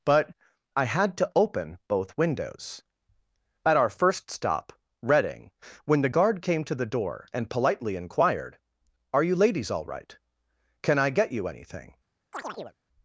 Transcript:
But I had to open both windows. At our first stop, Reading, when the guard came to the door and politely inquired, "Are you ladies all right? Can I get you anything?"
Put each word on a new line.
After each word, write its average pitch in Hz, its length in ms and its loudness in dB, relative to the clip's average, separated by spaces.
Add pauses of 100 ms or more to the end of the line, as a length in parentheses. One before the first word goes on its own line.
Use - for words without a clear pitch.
But 147 300 4 (420)
I 135 100 2
had 175 320 0
to - 180 0
open 92 420 0 (100)
both 95 300 -2
windows. - 640 -4 (800)
At 160 140 4
our 120 140 4
first - 400 0
stop, - 420 -4 (300)
Reading, 117 480 0 (340)
when 147 160 4
the 135 80 2
guard 175 340 2
came 160 240 0
to 160 100 -4
the 123 120 -4
door 101 460 -4
and 117 180 -4
politely 123 460 0
inquired, 87 640 -2 (540)
"Are 147 120 2
you 180 100 0
ladies 180 380 0
all 80 120 -4
right? - 320 -12 (680)
Can 147 160 2
I 139 120 2
get 190 220 0
you 95 160 -4
anything?" - 460 -14 (1080)